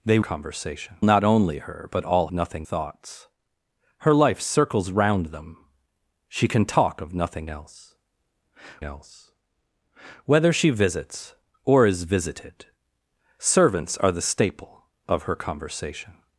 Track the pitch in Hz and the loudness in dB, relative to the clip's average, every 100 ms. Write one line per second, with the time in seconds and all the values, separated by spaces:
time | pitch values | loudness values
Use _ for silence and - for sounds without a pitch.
0 | 110 110 104 80 76 - - 73 - - | 2 2 2 -6 -8 -10 -10 -12 -16 -2
1 | 104 104 104 110 90 71 - 78 82 92 | 2 4 4 4 2 -2 -12 -16 -8 -6
2 | - 90 80 90 82 85 80 82 76 - | 0 0 0 -4 -4 -6 -8 -6 -8 -12
3 | - - - _ _ _ _ _ _ _ | -20 -20 -20 _ _ _ _ _ _ _
4 | 156 147 143 95 - - 143 107 92 95 | 2 4 4 2 -2 0 2 0 0 2
5 | 104 98 80 78 78 82 _ _ _ _ | 2 2 -2 -10 -16 -20 _ _ _ _
6 | _ _ _ - 113 117 104 - 104 - | _ _ _ -2 0 2 2 2 2 -2
7 | 80 90 85 - 80 76 73 - - _ | -10 -4 -4 -6 -10 -12 -14 -20 -20 _
8 | _ _ _ _ _ _ - - 73 69 | _ _ _ _ _ _ -20 -14 -14 -14
9 | - - _ _ _ _ _ _ _ _ | -20 -20 _ _ _ _ _ _ _ _
10 | - - - 151 170 160 170 113 98 80 | -20 -16 0 4 4 4 2 4 0 0
11 | 71 - - _ _ _ - 135 107 90 | -8 -16 -18 _ _ _ 4 6 6 2
12 | 87 95 80 - 80 _ - _ _ _ | -2 -2 -2 -10 -18 _ -20 _ _ _
13 | _ _ _ _ - - 165 92 71 - | _ _ _ _ 0 4 4 2 -6 0
14 | 95 85 - - 104 - - - _ _ | 0 0 -4 0 -2 -2 -20 -20 _ _
15 | - 87 - 87 - 76 76 - 78 - | -2 -2 -2 -6 -6 -8 -10 -10 -10 -10
16 | - - _ | -18 -20 _